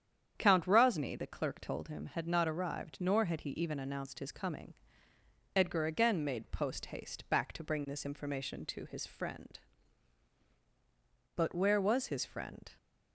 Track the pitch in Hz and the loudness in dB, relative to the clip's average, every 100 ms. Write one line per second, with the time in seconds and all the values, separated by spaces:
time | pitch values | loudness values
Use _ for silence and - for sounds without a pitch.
0 | _ _ _ - 214 185 180 208 254 185 | _ _ _ 2 6 6 8 8 8 4
1 | 113 98 - - 151 - - 135 156 156 | -2 -4 -8 -2 -4 -2 -4 -4 -4 -6
2 | 151 175 165 175 160 156 180 - 156 - | -4 -4 0 0 2 0 -2 -4 -6 -2
3 | 180 208 190 165 - - 165 143 135 139 | 2 4 2 -2 -2 -2 -2 -2 -2 -4
4 | 139 - 135 - 185 156 - - - - | -6 -8 -8 -4 -4 -4 -8 -16 -20 -20
5 | _ _ _ _ _ 196 175 165 156 160 | _ _ _ _ _ 0 2 2 0 2
6 | 233 185 147 123 - - 139 - - - | 2 4 0 -2 -4 -2 -2 -2 -8 -10
7 | - - - 151 - - 151 151 143 143 | -8 -12 0 0 0 -8 -2 -2 -2 -4
8 | 143 147 143 139 - - 156 - - 135 | -6 -4 -4 -4 -4 -6 -8 -8 -8 -8
9 | - - 170 - - - _ _ _ _ | -10 -6 -6 -6 -14 -20 _ _ _ _
10 | _ _ _ _ _ _ _ _ _ _ | _ _ _ _ _ _ _ _ _ _
11 | _ _ _ - 165 175 196 208 196 254 | _ _ _ 0 0 2 2 4 4 2
12 | - 131 - - 57 - - - _ _ | 0 -4 -4 -6 -8 -10 -16 -20 _ _
13 | _ | _